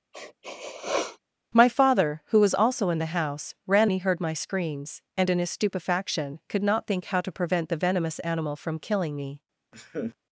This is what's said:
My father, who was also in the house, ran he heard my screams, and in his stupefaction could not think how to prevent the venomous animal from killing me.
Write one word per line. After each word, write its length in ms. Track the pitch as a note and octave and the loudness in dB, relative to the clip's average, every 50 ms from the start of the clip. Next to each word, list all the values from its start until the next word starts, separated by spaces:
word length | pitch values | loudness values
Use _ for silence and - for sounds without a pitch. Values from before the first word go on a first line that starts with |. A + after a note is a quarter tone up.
| _ _ _ - - - _ _ _ - - - - - - - - - - - - - - _ _ _ _ _ _ _ - | _ _ _ -18 -18 -18 _ _ _ -16 -14 -12 -12 -12 -12 -10 -6 -2 -2 -2 -2 -2 -10 _ _ _ _ _ _ _ 6
My 140 | A3+ A#3+ B3 | 6 6 6
father, 540 | - - C4+ C4+ C4 G#3+ E3 D3 D3+ D#3 _ | 6 4 4 4 6 4 2 2 0 -6 _
who 120 | _ - G#3+ | _ 4 4
was 160 | G#3 G3 F3 | 6 6 4
also 340 | - G#3 B3 B3 - G3+ F3+ | 2 2 2 2 0 0 0
in 80 | E3+ | 0
the 180 | E3 D#3+ D#3+ E3 | 0 -2 -2 -2
house, 380 | F3+ D#3+ D3 C#3+ D3 - - - _ _ | -2 -2 -2 -4 -6 -8 -12 -12 _ _
ran 240 | - G3 G3+ A3 F3+ | 2 4 4 4 4
he 80 | F#3 | 2
heard 220 | F#3 F3 G3 F3+ E3+ | 0 0 0 0 0
my 140 | F3+ D#3+ D#3+ | -2 -4 -2
screams, 680 | - - - - F#3+ F3 D#3+ D3 C#3 C#3+ - - - _ _ _ | -4 -6 -4 -4 -4 -2 -2 -4 -6 -8 -10 -10 -12 _ _ _
and 140 | - F#3 F3+ | 0 2 2
in 100 | F3+ F3 | 2 2
his 100 | F3 E3+ | 0 -2
stupefaction 880 | - - G#3+ G3+ - F3+ - - F3 F#3 G3 - - E3+ D3 C#3 C#3+ - _ | -2 0 -2 0 0 -2 -2 0 -2 -2 -2 -4 -4 -4 -4 -4 -8 -12 _
could 140 | _ - G3 | _ -2 0
not 240 | G3+ G3+ G#3 A3 - | 2 2 0 0 0
think 200 | - G3 F#3 - | -2 -2 -2 -2
how 160 | - - F#3 | 0 -2 -2
to 100 | F3 F#3+ | -2 -2
prevent 380 | - - F3+ D#3+ F#3 F3 E3 - | -4 -4 -2 0 0 -2 0 -2
the 60 | F3 | -2
venomous 440 | D3+ F#3 F3 G3 F3+ E3 D#3+ - - | 0 0 0 0 0 0 -2 -4 -4
animal 360 | - E3+ E3 E3 D#3 D3+ D3 | -4 -4 -2 -2 -2 -4 -6
from 220 | - - E3+ D#3+ | -6 -6 -6 -6
killing 380 | D#3 - - G#3+ G3 F3+ D#3 D3 | -6 -4 -2 -2 -2 -2 -2 -4
me. 260 | C#3+ C#3+ C3+ C#3+ C#3+ _ _ _ _ _ _ - G#2+ - - - D#3+ A#2+ - - _ _ _ _ | -6 -6 -8 -10 -12 _ _ _ _ _ _ -20 -20 -20 -10 -8 -6 -6 -6 -8 _ _ _ _